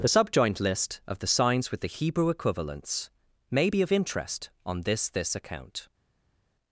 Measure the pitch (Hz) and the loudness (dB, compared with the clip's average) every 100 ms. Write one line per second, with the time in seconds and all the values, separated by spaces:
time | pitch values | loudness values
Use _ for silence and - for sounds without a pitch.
0 | 120 214 220 - 113 95 98 95 - - | 6 4 4 4 4 2 0 0 -4 -8
1 | - 95 95 - 123 123 - - 90 - | -10 -6 -2 2 4 2 0 -4 -6 -2
2 | 160 170 170 165 120 90 76 73 - - | -2 0 0 0 -2 -2 -6 -8 -8 -8
3 | - _ _ _ _ 135 185 196 180 196 | -8 _ _ _ _ 0 2 2 2 2
4 | 190 - - - - _ - 90 87 110 | 2 -4 -6 -10 -12 _ -6 -4 0 -2
5 | - 95 82 82 - 76 64 - - _ | -2 -4 -4 -6 -8 -12 -10 -14 -14 _
6 | _ _ _ _ _ _ _ | _ _ _ _ _ _ _